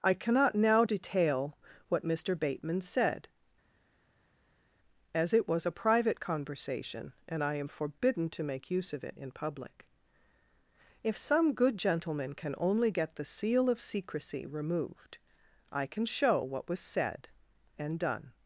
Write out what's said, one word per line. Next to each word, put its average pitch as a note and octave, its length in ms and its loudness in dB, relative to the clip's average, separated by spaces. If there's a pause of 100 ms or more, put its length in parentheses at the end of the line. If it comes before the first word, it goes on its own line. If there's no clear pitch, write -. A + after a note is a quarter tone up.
I F#3+ 120 6
cannot A#3+ 400 4
now A3 280 6
detail D#3+ 760 2 (320)
what - 160 2
Mister E3 320 0
Bateman D#3+ 460 -2
said, - 440 0 (1900)
as E3 220 2
it A3+ 120 4
was E3 200 0
a E3+ 40 2
private A3 480 2
conversation, - 920 -6 (160)
and D#3+ 140 -2
I D3 120 -2
am C#3+ 120 -4
forbidden E3 640 0
to - 120 -6
make C3+ 280 -4
use F3+ 200 -2
of C3 120 -8
it - 140 -10
in C3+ 160 -12
public. C#3+ 560 -8 (1120)
If A3 140 -2
some D#4 360 2
good A#3+ 240 2
gentleman D#3 580 -2
can D3 220 -6
only G#3+ 340 2
get D#3+ 260 -2
the D3 80 -6
seal B3 440 0
of A#3 120 0
secrecy - 640 -6
removed, D3+ 760 -4 (540)
I C#3 140 -2
can A3 180 -4
show A3 360 2
what C3 300 -4
was F3 120 -2
said - 480 -4 (500)
and D#3 200 -4
done. B2+ 340 -4 (120)